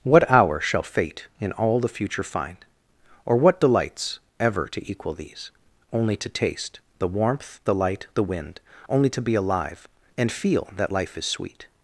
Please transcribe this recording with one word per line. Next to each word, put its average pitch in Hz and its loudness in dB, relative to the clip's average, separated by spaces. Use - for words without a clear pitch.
What 139 6
hour 92 6
shall - -2
Fate - -4
in 98 -4
all 113 0
the 120 -2
future 98 -4
find, 85 -8
Or 120 2
what 175 4
delights, 107 2
ever 98 0
to - -10
equal 85 -8
these: - -14
Only 113 0
to - -10
taste - -6
the 95 0
warmth, 110 -2
the 104 2
light, 95 -2
the 110 2
wind, 85 -6
Only 135 2
to 131 -4
be 117 0
alive, 95 -2
and 120 0
feel - -2
that 98 -2
life 95 -4
is 82 -8
sweet? - -10